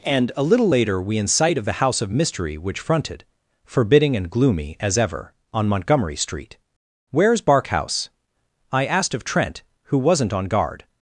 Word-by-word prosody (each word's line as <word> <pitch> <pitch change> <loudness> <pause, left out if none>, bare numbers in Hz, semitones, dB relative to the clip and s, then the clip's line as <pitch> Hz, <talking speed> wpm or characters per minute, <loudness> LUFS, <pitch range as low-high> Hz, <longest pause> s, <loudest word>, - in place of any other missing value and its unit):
And 130 -4 +1
a 140 - 0
little 230 - +4
later 110 - +2
we 105 +4 -3
in 105 -2 -2
sight 160 +9 +4
of - - -3
the 115 - -2
house 130 -3 +1
of 110 -4 -5
mystery 100 - -2
which 95 +5 -7
fronted, 160 -3 -3 0.4
forbidding 145 +2 +4
and 90 -4 -5
gloomy 90 - 0
as 105 -2 +1
ever, - - -3 0.2
on 105 -1 -1
Montgomery 100 - 0
Street. - - -6 0.5
"Where's 210 - +3
Barkhouse?" 140 -4 +1 0.6
I 130 +1 +1
asked 175 0 0
of 130 - -5
Trent, - - -2 0.2
who 140 - 0
wasn't 135 - +2
on 95 0 -3
guard. - - -2
125 Hz, 175 wpm, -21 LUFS, 100-150 Hz, 0.6 s, little